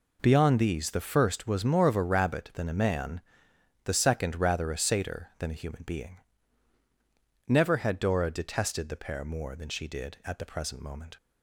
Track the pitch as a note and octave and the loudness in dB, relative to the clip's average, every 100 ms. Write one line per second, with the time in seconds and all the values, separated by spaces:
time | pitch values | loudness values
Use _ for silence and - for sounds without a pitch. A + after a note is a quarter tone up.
0 | _ _ A#2+ C#3 D3+ A#2+ A2+ D#2+ D#2 - | _ _ 6 8 6 6 4 0 -2 -4
1 | - D3 A2 - - G2 A2+ E3+ E3+ G#2 | 0 2 2 0 -2 0 2 4 4 4
2 | F2 F#2+ F2+ D#2 - - E2+ E2+ A2 D2+ | 2 4 2 0 -10 -6 -2 2 2 0
3 | C2+ E2 _ _ _ _ _ _ - F#2 | -4 -10 _ _ _ _ _ _ -2 2
4 | C#3 A#2+ F2 E2+ F2+ F2 D#2+ D#2 - G#2+ | 2 2 -2 0 0 0 -2 -2 0 0
5 | F#2 - E2+ _ E2 D#2+ E2+ - E2+ E2 | -2 -8 -14 _ -8 -6 -10 -10 -8 -8
6 | B1 F2+ _ _ _ _ _ _ _ _ | -8 -18 _ _ _ _ _ _ _ _
7 | _ _ _ _ - C3 E3 D#3 A2+ F#2 | _ _ _ _ 2 2 4 2 0 0
8 | G2 F#2 E2+ D#2 E2 - G#2 - D#2 - | 2 2 0 -2 -4 -4 -4 -6 -8 -8
9 | - C#2 D2 D#2+ C#2+ C2+ D#2 - D#2+ C#2 | -8 -8 -6 -6 -8 -10 -10 -8 -8 -8
10 | C2 - - F2+ - - D#2 C2 C#2+ C#2+ | -10 -10 -10 -10 -8 -8 -8 -10 -12 -12
11 | E2 - _ _ | -14 -18 _ _